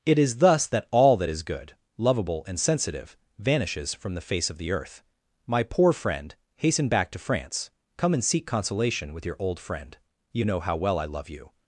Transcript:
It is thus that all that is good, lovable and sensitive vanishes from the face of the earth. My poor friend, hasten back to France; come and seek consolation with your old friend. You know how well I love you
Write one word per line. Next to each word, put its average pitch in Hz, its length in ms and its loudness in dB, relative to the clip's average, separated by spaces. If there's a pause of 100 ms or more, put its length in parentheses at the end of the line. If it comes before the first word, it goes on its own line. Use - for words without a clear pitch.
It 156 120 6
is 131 200 2
thus 160 300 6
that 110 220 -2
all 127 280 8
that 87 120 0
is 80 160 -4
good, 78 300 -8 (240)
lovable 110 500 0
and 92 120 -6
sensitive - 580 -4 (200)
vanishes 104 560 -2
from 95 220 -8
the 87 120 -8
face 90 220 -2
of 78 80 -10
the 82 140 -6
earth. 80 320 -6 (420)
My 120 180 0
poor 180 280 4
friend, 76 440 -4 (220)
hasten 156 320 0
back 101 220 0
to 92 80 -12
France; - 500 -6 (280)
come 175 160 2
and 127 100 0
seek - 240 -2
consolation 101 680 -2
with 80 120 -10
your 85 140 -4
old 92 200 -2
friend. 73 380 -10 (340)
You 117 140 0
know 95 160 0
how 85 160 -2
well 90 220 0
I 76 60 -2
love 73 240 -8
you 67 220 -14 (160)